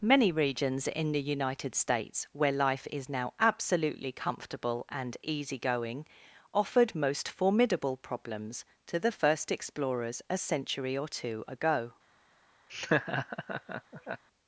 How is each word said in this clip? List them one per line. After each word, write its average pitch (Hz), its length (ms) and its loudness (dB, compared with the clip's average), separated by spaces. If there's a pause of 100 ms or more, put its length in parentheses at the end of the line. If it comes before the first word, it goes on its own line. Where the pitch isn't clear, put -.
Many 233 280 6
regions 135 560 2
in 156 240 0
the 147 100 0
United 135 540 -2
States - 560 -2
where 147 200 2
life 139 380 0
is 139 180 -6
now 127 320 -4
absolutely 151 720 0
comfortable - 760 -4
and 123 320 -6
easygoing 131 880 -2 (480)
offered 220 400 4
most 143 340 0
formidable 190 680 2
problems 110 680 -8 (220)
to 175 100 -2
the 202 140 2
first 156 400 2
explorers 127 760 -2
a 185 120 -2
century 135 580 -2
or 143 100 -4
two 113 400 -6
ago. 131 460 0 (2500)